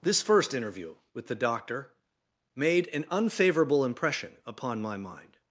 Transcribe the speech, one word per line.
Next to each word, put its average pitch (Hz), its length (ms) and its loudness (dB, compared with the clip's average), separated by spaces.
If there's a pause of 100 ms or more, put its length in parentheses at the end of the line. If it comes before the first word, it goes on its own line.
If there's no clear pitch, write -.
This 208 200 2
first 202 320 4
interview 95 400 -8 (180)
with 117 140 -10
the 123 80 -4
doctor 117 560 -4 (640)
made 170 360 2
an 147 200 -4
unfavorable 165 760 4
impression 131 460 -4 (160)
upon 117 340 -6
my 107 160 -6
mind. 90 400 -14 (120)